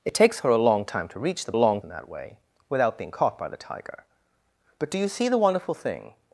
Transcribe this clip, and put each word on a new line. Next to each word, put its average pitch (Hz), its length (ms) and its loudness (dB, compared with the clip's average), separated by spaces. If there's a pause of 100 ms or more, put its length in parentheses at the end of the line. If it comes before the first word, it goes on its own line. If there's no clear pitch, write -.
It - 120 -6
takes 226 240 6
her 139 100 0
a 117 80 6
long 113 260 4
time 90 260 -6
to - 100 -14
reach 165 260 -6
the - 80 -8
long 110 300 4
in 82 80 -16
that 82 180 -14
way, 76 300 -14 (320)
without 127 260 0
being 82 140 -10
caught - 260 -2
by 76 120 -8
the - 80 -10
tiger. - 480 -14 (760)
But 147 100 -4
do - 80 -4
you 196 100 0
see 240 220 -2
the 247 80 2
wonderful 185 380 2
thing? 67 400 -8 (180)